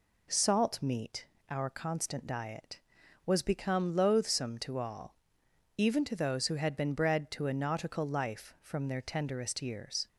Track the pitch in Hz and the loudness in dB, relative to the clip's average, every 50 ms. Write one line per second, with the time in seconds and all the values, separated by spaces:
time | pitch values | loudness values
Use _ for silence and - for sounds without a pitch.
0 | _ _ _ _ _ - - - - - 196 214 233 - - - 147 135 123 113 | _ _ _ _ _ -2 0 2 4 4 6 6 4 2 2 -2 0 0 0 0
1 | 110 - - - - _ _ _ _ _ 143 135 135 131 _ - - 160 165 160 | -4 -6 -10 -14 -14 _ _ _ _ _ -2 -2 -2 -2 _ -4 -4 -4 -2 -2
2 | - - - 135 131 120 127 120 113 110 110 - _ _ - - _ _ _ _ | -2 -4 -4 -6 -4 -4 -6 -4 -4 -6 -10 -12 _ _ -18 -18 _ _ _ _
3 | - - - _ _ - 190 170 - - 190 - - 196 185 185 180 180 165 180 | -20 -20 -20 _ _ 2 2 2 4 0 0 0 0 0 2 2 2 2 4 4
4 | 185 202 214 220 214 - - - 139 117 117 120 - - 131 131 120 113 107 101 | 6 6 6 4 4 2 0 0 0 -4 -4 -6 -6 -4 -4 -4 -4 -4 -6 -8
5 | - - _ _ _ _ _ _ _ _ _ _ _ _ _ - 208 226 226 302 | -12 -14 _ _ _ _ _ _ _ _ _ _ _ _ _ 2 2 4 4 2
6 | 294 - 233 170 160 135 131 131 - - 160 143 156 156 139 135 147 143 143 147 | 0 0 0 0 0 0 2 0 0 0 0 0 0 0 0 0 0 0 2 2
7 | 160 160 156 156 147 - - - 147 139 135 135 139 143 160 160 - 160 - - | 2 4 4 2 0 -4 -6 -2 -2 0 0 0 0 0 -2 -2 -4 -4 -2 -2
8 | 156 143 143 143 131 117 110 - - - - _ _ - - 147 139 135 131 131 | -2 0 0 -2 -2 -2 -4 -8 -14 -20 -20 _ _ -6 -4 -2 -2 -2 -2 -4
9 | - - - 156 151 135 135 127 123 - - - 139 123 113 101 101 - - - | -4 -4 -4 -2 -2 -2 -4 -4 -4 -4 -6 -4 -4 -4 -6 -6 -8 -6 -6 -6
10 | - - _ | -6 -4 _